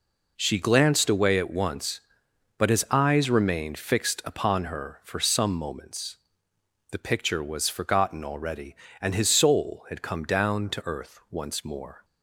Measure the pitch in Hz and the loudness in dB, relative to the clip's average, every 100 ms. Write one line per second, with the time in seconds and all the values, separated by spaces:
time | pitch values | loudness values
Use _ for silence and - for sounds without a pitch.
0 | _ _ _ - - 101 110 123 151 143 | _ _ _ -6 -2 0 4 6 6 4
1 | - 101 101 95 87 87 95 69 - - | 2 4 4 4 0 -2 -2 -2 -8 -10
2 | _ _ _ _ _ _ 107 113 - 135 | _ _ _ _ _ _ 2 2 2 2
3 | 143 147 131 120 98 85 78 76 - - | 4 2 4 4 4 0 -4 -8 0 0
4 | - - - - 110 95 85 76 71 - | 0 -6 -8 -2 0 0 -2 -6 -8 -14
5 | - 117 - - 107 87 73 67 - - | -12 -4 0 2 0 -2 -6 -10 -14 -12
6 | - - _ _ _ _ _ _ _ - | -12 -14 _ _ _ _ _ _ _ -12
7 | - 117 - 85 73 78 - - - 98 | -2 -2 -2 -4 -4 -4 -4 -4 0 2
8 | 95 78 73 73 80 76 69 - - - | 2 -2 -8 -8 -8 -8 -12 -18 -20 -6
9 | 98 92 107 - 151 120 73 - - 87 | -2 0 2 4 6 4 0 -10 -12 -12
10 | - 85 78 95 104 104 104 - 90 73 | -6 -6 0 2 2 0 -2 -6 -6 -8
11 | - - _ 85 73 - 73 71 64 - | -10 -20 _ -8 -6 -8 -8 -10 -10 -18
12 | _ _ | _ _